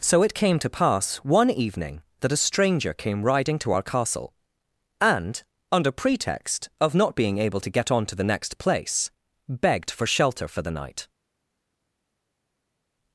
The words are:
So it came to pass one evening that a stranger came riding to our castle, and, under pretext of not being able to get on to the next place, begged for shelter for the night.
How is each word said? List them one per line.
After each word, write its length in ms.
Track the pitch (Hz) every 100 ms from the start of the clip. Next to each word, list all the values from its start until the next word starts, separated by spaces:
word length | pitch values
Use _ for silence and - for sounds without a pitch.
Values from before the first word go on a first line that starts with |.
So 200 | - 175
it 100 | 208
came 240 | - 202 165
to 100 | -
pass 480 | - 170 98 - -
one 340 | 135 185 247
evening 500 | - 113 92 76 76 _ _
that 100 | 131
a 60 | 147
stranger 540 | - - 196 175 82
came 300 | 76 110 101
riding 360 | 110 135 135 151
to 120 | 117
our 120 | 92
castle, 520 | - 127 113 - - _ _ _ _ _ _ _
and, 400 | 220 131 85 113 _ _ _
under 200 | 180 139
pretext 800 | - 262 269 - 73 - - - _
of 140 | 156
not 220 | 165 208 -
being 220 | 110 98
able 220 | 107 98
to 100 | 98
get 220 | 120 -
on 140 | 120 104
to 100 | 95
the 80 |
next 340 | 101 101 - -
place, 540 | 190 127 - - - _ _ _ -
begged 400 | 127 190 107 -
for 160 | -
shelter 420 | 113 - 143 - 80
for 140 | -
the 100 | 82
night. 360 | 80 67 - - _ _ _ _ _ _ _ _ _ _ _ _ _ _ _ _ _ _ _ _